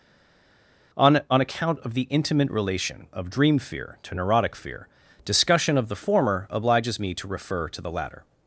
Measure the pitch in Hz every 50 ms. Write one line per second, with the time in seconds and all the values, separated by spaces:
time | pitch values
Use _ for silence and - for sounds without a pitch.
0 | _ _ _ _ _ _ _ _ _ _ _ _ _ _ _ _ _ _ _ -
1 | 131 143 151 143 - _ 131 131 131 - - - 165 165 160 - - 123 113 131
2 | 127 - 139 151 143 - 156 143 139 - - 107 101 95 95 90 - - - -
3 | - - - - 90 90 95 123 143 156 151 131 - - 80 69 - 50 - _
4 | - - - 90 90 95 110 117 101 - - - - 71 62 - - _ _ _
5 | _ _ _ _ _ - 101 - - - 170 165 - - 147 135 117 110 101 -
6 | - - 208 196 143 107 98 92 98 - - 110 107 120 117 120 113 120 107 -
7 | 104 92 87 - - 95 95 90 - - 98 87 80 73 - - 87 87 82 87
8 | 73 - - - - _ _ _ _